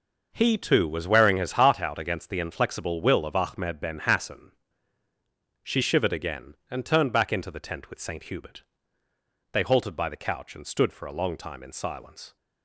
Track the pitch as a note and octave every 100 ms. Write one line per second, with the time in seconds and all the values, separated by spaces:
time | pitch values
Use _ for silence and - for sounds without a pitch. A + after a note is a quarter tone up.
0 | _ _ _ - A#3 A3 - B2 D#2+ D#2+
1 | E2+ A2 G#2+ F#2+ F2 A#2 C3+ F2+ E2 D2+
2 | D#2+ E2+ - F#2 E2+ - A#2+ - E2+ E2+
3 | G#2+ B2 D2+ F2+ F2 - F2 D#2 E2 D#2+
4 | A#2+ G#2+ - - - _ _ _ _ _
5 | _ _ _ _ _ _ - C3+ - D#3+
6 | A2 E2+ E2 C#2+ C2 - _ B2+ B2 D#3+
7 | C#3 A#2 G#2+ G#2 F2+ D#2 - C#2+ - -
8 | - E2 - F2+ - - _ _ _ _
9 | _ _ _ _ _ G#2+ F#2 B2+ G#2+ D#2+
10 | E2 - - C#2+ - - - - B2 -
11 | D2 D2 F2+ D#2 D#2+ C2+ C2 - F2 C#2
12 | - - - _ _ _